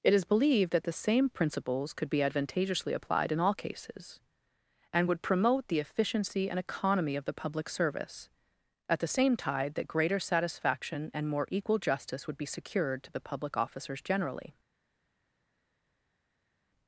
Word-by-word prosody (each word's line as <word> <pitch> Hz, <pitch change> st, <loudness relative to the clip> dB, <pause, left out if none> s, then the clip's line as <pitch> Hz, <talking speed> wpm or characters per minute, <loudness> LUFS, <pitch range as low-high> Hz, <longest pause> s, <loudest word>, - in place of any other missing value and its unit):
It 200 Hz, -, +7 dB
is 195 Hz, -3 st, +3 dB
believed 215 Hz, -, +5 dB
that 170 Hz, -2 st, +2 dB
the 170 Hz, -, -1 dB
same 235 Hz, +10 st, +3 dB
principles 150 Hz, -, -2 dB
could 155 Hz, -, -4 dB
be 145 Hz, -1 st, +2 dB
advantageously 145 Hz, +7 st, 0 dB
applied -, -, 0 dB
in 155 Hz, -, +1 dB
all 190 Hz, +4 st, +4 dB
cases, -, -, -10 dB, 0.7 s
and 175 Hz, +1 st, +4 dB
would 175 Hz, -1 st, +1 dB
promote 235 Hz, +9 st, +3 dB
the 165 Hz, -5 st, +2 dB
efficiency 200 Hz, -, -1 dB
and 180 Hz, -, -3 dB
economy 185 Hz, -5 st, 0 dB
of 140 Hz, -, -5 dB
the -, -, -3 dB
public 155 Hz, +1 st, -5 dB
service, -, -, -3 dB, 0.6 s
at -, -, +2 dB
the -, -, -1 dB
same 260 Hz, -1 st, +4 dB
tide 145 Hz, -8 st, -2 dB
that -, -, -4 dB
greater 160 Hz, +5 st, +2 dB
satisfaction 165 Hz, -3 st, -1 dB
and 150 Hz, 0 st, -3 dB
more 145 Hz, -1 st, -1 dB
equal 215 Hz, +3 st, +1 dB
justice 135 Hz, -5 st, -3 dB
would 150 Hz, -2 st, -7 dB
be 150 Hz, -, -5 dB
secured 140 Hz, -, -2 dB
to -, -, -18 dB
the -, -, -5 dB
public 145 Hz, 0 st, -7 dB
officers 135 Hz, +3 st, -3 dB
generally. 190 Hz, 0 st, -3 dB
170 Hz, 155 wpm, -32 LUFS, 145-195 Hz, 0.7 s, It